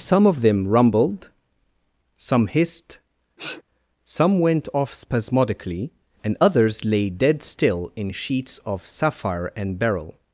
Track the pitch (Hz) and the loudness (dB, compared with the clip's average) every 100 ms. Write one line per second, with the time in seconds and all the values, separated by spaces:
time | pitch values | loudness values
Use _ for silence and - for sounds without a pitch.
0 | - 190 208 151 113 104 95 113 120 107 | 2 4 4 4 2 2 2 4 6 4
1 | 147 202 - _ _ _ _ _ _ _ | 2 -2 -14 _ _ _ _ _ _ _
2 | _ _ - 123 107 151 170 - _ - | _ _ 0 0 2 0 0 -4 _ -20
3 | _ _ _ - - - _ _ _ _ | _ _ _ -14 -12 -12 _ _ _ _
4 | - - 170 190 165 160 - 139 139 - | -14 0 2 4 2 0 -2 -4 -4 -8
5 | - 123 - 127 117 107 95 87 123 _ | -4 -4 0 0 0 -2 -6 -6 -8 _
6 | _ _ 110 107 196 151 110 107 110 107 | _ _ -6 0 2 4 2 0 0 0
7 | 101 92 135 156 - - 139 87 87 - | 0 0 0 0 -6 -2 0 0 -6 -8
8 | 98 95 - 131 131 - - 98 - - | -8 -8 -4 -4 -4 -10 -8 -10 -10 -4
9 | 156 - 101 87 87 - 98 92 117 95 | -4 -2 -6 -4 -6 -6 -6 -2 -2 -2
10 | 78 _ _ | -6 _ _